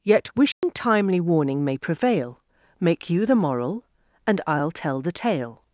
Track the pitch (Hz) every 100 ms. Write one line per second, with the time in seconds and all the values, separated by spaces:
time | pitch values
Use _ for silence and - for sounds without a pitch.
0 | 202 190 - - 285 - 359 - 240 214
1 | 196 180 170 165 139 139 143 135 - 160
2 | 254 208 123 123 _ _ _ _ 175 165
3 | - 170 220 247 156 123 123 220 _ _
4 | _ _ - 202 - 147 147 - 151 135
5 | 147 - 233 165 117 113 _